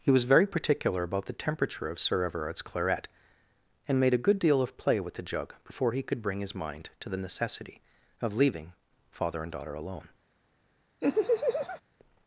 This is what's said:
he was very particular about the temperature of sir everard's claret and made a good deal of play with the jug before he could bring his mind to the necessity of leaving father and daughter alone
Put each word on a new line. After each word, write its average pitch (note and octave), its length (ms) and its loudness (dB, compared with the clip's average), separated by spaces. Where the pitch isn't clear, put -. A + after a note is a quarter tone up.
he C#3+ 80 4
was C3 120 6
very C#3 240 6
particular A2 560 0
about F#2+ 220 -2
the - 80 -6
temperature D3 540 -4
of E2+ 140 -2
sir F#2 240 2
everard's E2 380 -4
claret F2+ 480 -2
and C3+ 100 2
made C3 140 6
a B2 120 0
good G3+ 140 4
deal D3 220 4
of - 160 -4
play A2+ 240 2
with F2 140 -6
the F#2 80 -8
jug E2 320 -6
before A#2+ 280 -2
he C3 100 -2
could B2 200 -4
bring G2+ 180 -2
his G2 140 -6
mind D#2 360 -8
to - 80 -10
the F#2+ 80 -2
necessity - 640 -4
of G#2 140 -2
leaving F2+ 380 2
father E2 340 -4
and E2 80 -8
daughter D2+ 220 -8
alone D#2+ 360 -8